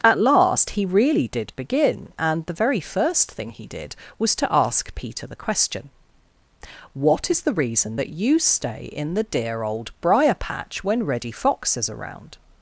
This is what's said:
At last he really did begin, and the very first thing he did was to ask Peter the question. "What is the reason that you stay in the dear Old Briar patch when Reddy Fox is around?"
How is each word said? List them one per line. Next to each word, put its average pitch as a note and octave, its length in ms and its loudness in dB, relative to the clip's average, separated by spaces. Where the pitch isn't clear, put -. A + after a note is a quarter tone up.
At A3+ 160 6
last G#3 520 4
he G3+ 140 0
really G3 420 2
did A2 280 -4
begin, A3+ 600 0
and D#3+ 280 0
the E3+ 80 -6
very A3 280 0
first - 480 0
thing - 220 -10
he - 160 -14
did - 280 -10
was A3 180 0
to - 160 0
ask - 440 2
Peter - 320 -8
the C3 80 -12
question. - 560 -2
"What C#3+ 360 2
is E4+ 120 2
the C#4 120 0
reason A#2 460 0
that C3+ 140 -2
you A3 280 2
stay - 540 -2
in D3+ 220 -4
the G#3+ 100 0
dear A2+ 380 -2
Old A2 380 -4
Briar A3 340 4
patch - 500 -6
when A3 200 0
Reddy A#2+ 280 -2
Fox - 440 0
is A#2+ 140 -4
around?" - 480 -12